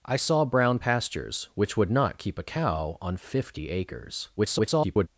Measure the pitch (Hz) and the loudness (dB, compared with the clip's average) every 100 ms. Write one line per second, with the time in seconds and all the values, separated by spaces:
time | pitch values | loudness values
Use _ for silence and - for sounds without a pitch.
0 | - 131 - 156 143 127 123 123 120 120 | -2 -2 2 2 4 4 4 4 2 0
1 | - - 57 - - - 101 - 95 127 | -2 -6 -6 -8 -8 -2 0 2 2 4
2 | 117 - 101 - - 160 151 78 78 82 | 2 -2 -6 -6 -6 -2 0 0 -4 -4
3 | 90 92 - 131 131 - 76 92 92 - | -6 -6 -4 -4 -4 -10 -4 -4 -4 -10
4 | - - - - 104 - - 160 120 104 | -10 -10 -8 -2 0 2 2 2 4 2
5 | 90 | 0